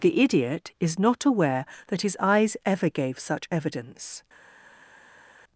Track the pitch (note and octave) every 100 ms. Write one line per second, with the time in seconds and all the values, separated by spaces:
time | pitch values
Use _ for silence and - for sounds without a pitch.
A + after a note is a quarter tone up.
0 | F3+ - C4 F3+ A#2+ E3 - _ E3+ E3
1 | G#3+ A#3+ C#4+ A3+ D3+ C3 C3+ - - F#3+
2 | G3+ - F#3+ G#3 A3 - - F#3+ E3+ -
3 | C3 B2 - D3+ - E3 D3+ C3 A#2+ -
4 | - - _ - - - - - - -
5 | - - - - _